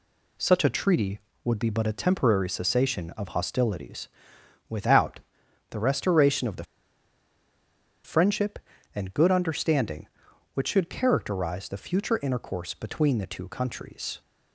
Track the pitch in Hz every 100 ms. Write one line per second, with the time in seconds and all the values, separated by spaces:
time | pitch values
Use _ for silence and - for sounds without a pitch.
0 | _ _ _ _ - 180 139 - - 165
1 | 98 101 _ _ 120 107 117 107 110 107
2 | 180 185 127 98 92 - 90 123 131 -
3 | 82 - 98 90 - - 120 95 60 -
4 | - _ - - - _ _ 110 113 131
5 | 80 - _ _ _ _ _ 110 117 143
6 | 185 165 143 - 117 92 - _ _ _
7 | _ _ _ _ _ _ _ _ _ _
8 | - 165 190 - 208 - _ _ _ 107
9 | 95 - 175 185 170 151 - 151 107 78
10 | - _ _ _ _ - - 196 170 -
11 | 254 147 - 98 85 87 - 101 - 190
12 | - 220 139 127 - 92 85 - - -
13 | 151 120 92 - 90 - 127 - - -
14 | - - _ _ _